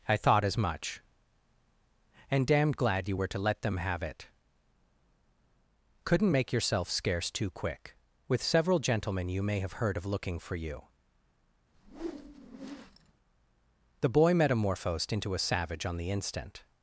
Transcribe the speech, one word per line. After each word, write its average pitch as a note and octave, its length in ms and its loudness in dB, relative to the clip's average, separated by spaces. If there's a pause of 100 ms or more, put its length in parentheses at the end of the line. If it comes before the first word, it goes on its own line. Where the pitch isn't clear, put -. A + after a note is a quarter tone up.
"I G#2+ 100 4
thought G#2+ 260 4
as G2 140 0
much. - 440 -2 (1300)
And C3+ 180 2
damned D3 300 4
glad F#2+ 300 2
you F#2+ 100 0
were F#2+ 120 0
to - 100 -6
let G#2 240 0
them G2 160 -2
have F2 240 -2
it. - 260 -10 (1800)
Couldn't F3 300 4
make C3+ 200 2
yourself G#2+ 380 0
scarce - 420 -2
too G2+ 180 -2
quick, - 460 -8 (320)
with B2+ 140 0
several E3+ 380 2
gentlemen G2 480 0
you F#2 140 -2
may G#2 180 0
have F#2+ 140 -6
heard G2+ 240 -2
of F#2 80 -6
looking G2 340 -4
for - 160 -8
you." D#2 300 -8 (3250)
The C#3+ 80 2
boy D#3+ 240 6
metamorphosed G#2+ 760 2
into G#2 220 -2
a F2+ 60 -2
savage E2+ 460 -2
on F2 120 -4
the F2 140 -4
instant. - 540 -6 (180)